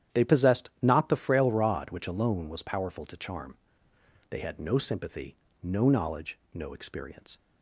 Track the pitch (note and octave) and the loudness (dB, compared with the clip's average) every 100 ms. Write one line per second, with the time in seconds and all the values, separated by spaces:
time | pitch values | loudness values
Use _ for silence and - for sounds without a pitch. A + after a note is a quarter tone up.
0 | _ B2 A#2+ C#3+ C3 B2 - _ B2 C3 | _ 0 6 8 8 4 0 _ 4 4
1 | D#3 C#3+ - C3+ C3 A2 A2 E2+ C#2 F2 | 4 -2 2 2 4 2 2 0 -4 -8
2 | - F2+ A#2+ F#2+ D#2 D#2+ - G2 F#2 - | -8 -2 -2 -2 -4 -6 -4 -4 -6 -8
3 | D2+ F2 - F2 C2+ - _ _ _ _ | -14 -12 -10 -10 -12 -18 _ _ _ _
4 | _ _ _ - E2 D#2 D#2+ C3 - G2 | _ _ _ -10 -8 -10 -2 0 0 -2
5 | D#2 D#2 C2+ _ _ _ F2 G2 C3 B2+ | -8 -10 -14 _ _ _ -6 0 2 2
6 | D#2+ D#2 E2 - _ F2 C#2+ C#2 - - | -2 -8 -12 -18 _ -12 -12 -12 -12 -10
7 | C2+ - - - _ _ | -12 -16 -20 -20 _ _